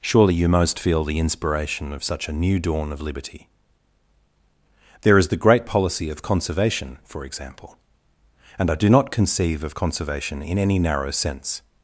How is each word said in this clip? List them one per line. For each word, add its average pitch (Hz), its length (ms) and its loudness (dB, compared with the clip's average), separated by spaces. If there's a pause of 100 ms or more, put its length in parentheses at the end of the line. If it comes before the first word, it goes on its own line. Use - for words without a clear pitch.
Surely, 104 320 4
you 85 160 2
most 87 300 2
feel 80 240 0
the 76 160 -4
inspiration 76 720 -4
of 69 100 -10
such - 240 -6
a 80 60 -8
new 90 260 0
dawn 78 320 -4
of 71 100 -10
liberty! 73 480 -12 (1500)
There 104 140 8
is 92 120 4
the 92 80 -2
great 113 280 4
policy 92 460 -2
of 76 120 -10
conservation, 87 840 -2
for 73 200 -12
example; 65 540 -16 (800)
and 87 120 0
I 80 40 2
do 101 160 4
not 135 200 6
conceive 85 520 0
of 76 120 -8
conservation 73 680 -6
in 85 160 -4
any 98 200 2
narrow 73 320 0
sense. - 520 -6 (220)